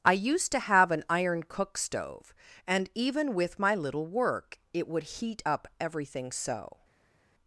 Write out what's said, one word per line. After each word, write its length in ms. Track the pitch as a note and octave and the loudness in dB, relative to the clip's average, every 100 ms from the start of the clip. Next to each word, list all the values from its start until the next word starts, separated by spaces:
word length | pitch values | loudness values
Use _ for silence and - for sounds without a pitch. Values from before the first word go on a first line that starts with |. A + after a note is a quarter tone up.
I 100 | F3 | 4
used 380 | F#3+ A3 F4 - | 4 2 0 2
to 60 | C4 | -2
have 300 | G#3 F#3+ F#3 | 6 6 6
an 140 | D#3+ - | 4 0
iron 320 | E3+ F3+ E3+ | 0 2 -2
cook 340 | D#3 - G3 - | -4 -4 -4 -4
stove, 560 | - G#2+ C#2+ B1 - - - - | -4 -4 -6 -12 -18 -20 -20 -16
and 240 | - F#3+ F#3+ | -2 -2 0
even 400 | A3 B3+ C#4 D4 | -2 -2 0 0
with 240 | F#3 F3 - | 0 0 2
my 160 | G3 | 2
little 320 | G#3 C#3+ C#3+ D#3+ | 2 -2 -4 -4
work 500 | G#3 A#3 A2 _ - _ | 0 0 -2 _ -20 _
it 140 | E3+ D3 | -4 -2
would 340 | D#3+ D#3 - | -4 -4 -8
heat 220 | A3+ A3 | -6 -4
up 220 | D3+ C#3+ - _ | -2 -2 -4 _
everything 500 | E3 D#3+ C#3+ C3+ B2+ | -6 -4 -6 -8 -8
so. 480 | - - A2 - - _ _ _ _ _ _ | -6 -6 -6 -8 -18 _ _ _ _ _ _